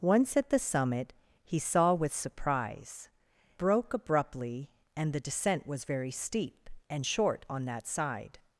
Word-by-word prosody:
Once 220 +10 +5
at 280 -1 +3
the 275 - +6
summit 130 - 0 0.3
he 165 -4 -2
saw 175 +2 +5
with 155 -5 +1
surprise - - -3 0.5
broke 210 +7 +3
abruptly 140 - -1 0.3
and 155 -1 -1
the 150 - -2
descent 160 +3 0
was 140 -4 -6
very 130 -2 -3
steep 210 - -4 0.2
and 145 -2 -4
short 200 +10 +1
on 135 -1 -4
that 115 -5 -6
side. - - -3
150 Hz, 145 wpm, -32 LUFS, 130-195 Hz, 0.5 s, the